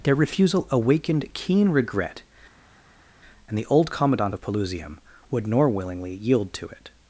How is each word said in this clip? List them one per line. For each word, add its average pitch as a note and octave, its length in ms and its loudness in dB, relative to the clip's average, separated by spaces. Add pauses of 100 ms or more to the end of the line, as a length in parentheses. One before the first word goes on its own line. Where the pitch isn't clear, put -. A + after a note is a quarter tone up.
Their C#3 120 4
refusal E3 560 2
awakened C#3 640 0
keen G3 360 2
regret, G#2+ 540 -2 (1200)
and G#2+ 100 -4
the A2+ 100 -2
old D#3 240 4
commandant G#2+ 440 0
of G2+ 100 -8
Pelusium F2+ 600 -6 (280)
would A2+ 180 -4
nor C3 220 2
willingly F#2 460 -4
yield G#2 400 0
to - 140 -12
it. - 220 -20 (180)